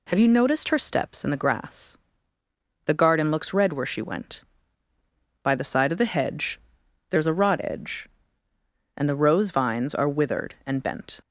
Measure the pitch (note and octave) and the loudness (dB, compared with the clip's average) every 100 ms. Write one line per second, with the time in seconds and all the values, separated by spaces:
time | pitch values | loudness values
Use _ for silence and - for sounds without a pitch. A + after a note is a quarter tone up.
0 | - F3+ A#3 A#3+ B3+ D4+ - D4+ - - | 0 4 6 6 4 0 0 -2 0 -2
1 | - - - C#3+ C#3 A#2 - - - - | -4 -6 -4 0 0 0 -4 -16 -18 -18
2 | _ _ _ _ _ _ _ _ - D3+ | _ _ _ _ _ _ _ _ -4 4
3 | E3 D#3+ D#3 D#3 - F#3+ G3 C#3 B2 - | 4 4 2 0 -2 0 0 0 -6 -6
4 | A2 E2 - - _ _ _ _ _ _ | -6 -8 -10 -16 _ _ _ _ _ _
5 | _ _ _ _ C#3 C3+ - C3+ C#3 F3 | _ _ _ _ -2 -2 0 0 0 0
6 | A#3+ D#3 C3 - - - _ _ _ _ | -2 0 -2 -4 -8 -10 _ _ _ _
7 | _ E3 D#3 E3 G3+ F3+ - - - - | _ 0 0 2 2 2 -4 -8 -10 -12
8 | - _ _ _ _ _ _ _ _ - | -14 _ _ _ _ _ _ _ _ -4
9 | C#3+ C#3+ D3+ E3+ G#3 C#3 B2 A#2 C3+ - | -2 4 4 4 2 0 0 0 -2 0
10 | C#3+ C#3+ D3 F2+ - - - C3+ - C#2 | 0 0 0 0 -2 -4 -6 -4 -4 -6
11 | - - _ | -12 -16 _